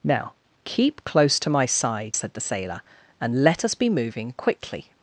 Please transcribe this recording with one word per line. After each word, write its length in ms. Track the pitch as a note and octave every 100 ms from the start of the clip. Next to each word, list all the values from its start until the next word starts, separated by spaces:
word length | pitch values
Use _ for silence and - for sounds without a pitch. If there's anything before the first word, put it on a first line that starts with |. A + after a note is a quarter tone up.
'Now 300 | D3 B2 - _ _ _
keep 380 | - - C4+ -
close 340 | - D#3 D3 -
to 100 | D3+
my 160 | C#3+ B2+
side,' 500 | - B2 G#2+ G#2+
said 180 | - G#2+
the 80 | -
sailor, 420 | - G2+ F#2 F2 _ - _ _
'and 220 | A#2 B2
let 220 | D3 F3
us 100 | -
be 140 | - A#3+
moving 440 | E3+ A#2 A2+ A2+ B2+
quickly. 520 | - - - D#2 - _